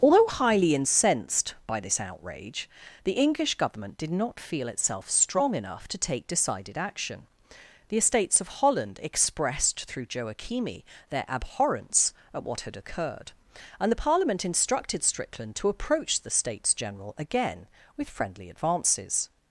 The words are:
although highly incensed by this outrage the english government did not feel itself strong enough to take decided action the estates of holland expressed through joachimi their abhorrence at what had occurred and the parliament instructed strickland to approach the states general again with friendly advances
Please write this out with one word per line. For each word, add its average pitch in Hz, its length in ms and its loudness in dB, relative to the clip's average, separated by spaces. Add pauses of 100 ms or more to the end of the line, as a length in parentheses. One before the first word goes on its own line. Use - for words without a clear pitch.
although 359 260 10
highly 202 440 4
incensed 139 800 2 (140)
by 110 120 -2
this 95 200 -2
outrage 90 680 -10 (360)
the 196 80 0
english 294 420 2
government 107 460 -4
did 156 120 -4
not 208 280 -2
feel 135 280 -4
itself - 440 -4
strong 277 420 4
enough 98 360 -8
to - 80 -8
take 139 280 -4
decided 101 500 -4
action - 520 -8 (640)
the 220 100 0
estates - 420 4
of 185 60 -10
holland 139 560 0
expressed - 840 0
through 127 220 -10
joachimi 123 760 -6 (280)
their 139 160 -4
abhorrence - 880 0 (200)
at 143 100 -6
what 117 180 -6
had 104 160 -12
occurred - 560 -8 (460)
and 208 120 2
the 233 100 0
parliament 302 420 2
instructed - 600 0
strickland - 540 -4
to 202 120 2
approach - 520 0
the 113 100 -10
states - 420 0
general 101 460 -4
again 151 480 -4 (280)
with 294 140 -6
friendly 95 400 -8
advances 147 800 0 (220)